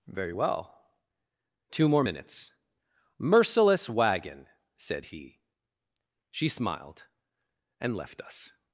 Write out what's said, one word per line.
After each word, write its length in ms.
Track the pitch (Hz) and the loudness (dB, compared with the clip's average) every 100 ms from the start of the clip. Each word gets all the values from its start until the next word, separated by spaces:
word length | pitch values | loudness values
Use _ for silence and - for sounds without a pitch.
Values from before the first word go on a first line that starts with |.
| - | -12
"Very 260 | - 90 | -8 -6
well. 680 | 92 143 - 95 _ _ _ _ _ _ _ _ _ _ | -4 -2 -4 -8 _ _ _ _ _ _ _ _ _ _
Two 180 | - 156 | 2 4
more 160 | 147 | 4
minutes." 500 | 120 73 - - - _ _ _ _ _ _ _ | 2 -4 -12 -14 -14 _ _ _ _ _ _ _
"Merciless 720 | 131 226 214 233 208 196 - | 4 4 6 6 6 4 0
wagon," 600 | 113 113 92 76 69 67 _ _ _ | 2 2 2 -4 -16 -20 _ _ _
said 300 | - 76 69 | -8 -8 -8
he. 340 | 80 65 _ _ _ _ _ _ _ _ _ _ | -16 -16 _ _ _ _ _ _ _ _ _ _
She 180 | - 156 | -4 -4
smiled 580 | - 107 76 71 - - _ _ _ _ _ _ _ | -2 -4 -4 -12 -20 -20 _ _ _ _ _ _ _
and 160 | 123 | -6
left 260 | 104 69 - | -6 -10 -14
us. 340 | - - - _ _ | -14 -14 -16 _ _